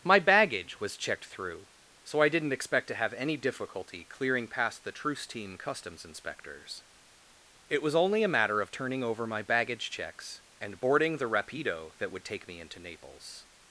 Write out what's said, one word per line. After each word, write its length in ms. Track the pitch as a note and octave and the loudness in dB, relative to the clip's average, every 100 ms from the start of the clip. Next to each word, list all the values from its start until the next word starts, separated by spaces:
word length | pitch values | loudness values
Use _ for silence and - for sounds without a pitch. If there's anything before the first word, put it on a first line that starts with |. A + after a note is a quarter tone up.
My 140 | F3 G3 | 8 8
baggage 600 | F3 G3+ G3+ G#2 E2+ - | 10 8 8 2 -6 -4
was 180 | G2+ - | -4 -2
checked 280 | - G2+ | -2 -2
through, 420 | - - F#2 E2+ - - - - | -4 -8 -8 -8 -16 -20 -20 -20
so 200 | - D3 | -4 4
I 60 | D3+ | 6
didn't 240 | E3 D3+ | 6 0
expect 340 | C3 - C3+ - | -2 0 0 0
to 80 | |
have 180 | G#2+ A2 | -2 -2
any 240 | A#2 C#3 D3 | -2 -4 0
difficulty 680 | B2+ - G2 F#2+ F2+ F2 | -2 -2 -8 -8 -10 -14
clearing 440 | E2 - C3 B2+ A2+ | -14 -4 0 0 -2
past 360 | - A#2 - | -2 -2 -2
the 80 | G#2 | -10
truce 360 | - D3+ C#3 - | -6 -4 -4 -8
team 320 | A#2 G2 F#2+ | -10 -10 -8
Customs 440 | - C3 - E2 | -8 -8 -10 -14
inspectors. 800 | E2 D2+ D#2+ D2 D2 D2 - - - - - - - - - - - | -14 -12 -10 -12 -14 -16 -14 -16 -16 -20 -20 -20 -20 -20 -20 -20 -2
It 140 | D3+ | 0
was 100 | D3+ | 2
only 300 | D#3+ F#3 G#3+ | 4 4 4
a 120 | G#3 | 4
matter 260 | C3+ G#2+ G#2+ | 4 4 2
of 100 | G2+ | 0
turning 320 | - C3 C3 | -4 -4 -2
over 240 | A#2+ A2+ A2+ | -2 -2 -4
my 160 | G#2+ | -4
baggage 480 | G#2 A#2 A#2 A#2 - | 2 2 2 -4 -6
checks, 500 | - E2 - - - - - | -6 -8 -10 -14 -16 -18 -12
and 200 | G#2 F#2+ | -12 -2
boarding 380 | B2+ D3 D#3+ D#3 | 2 4 4 0
the 120 | B2 | 2
rapido 680 | G#2+ - - A#2 E2 D#2+ - | 0 0 -4 -2 -4 -8 -6
that 140 | G2 | -6
would 140 | F#2 | -6
take 220 | - G#2 - | -6 -8 -8
me 120 | E2+ | -14
into 200 | D#2+ - | -12 -12
Naples. 680 | F2 E2 C2+ C#2 - - - - - | -14 -14 -16 -18 -16 -18 -20 -20 -20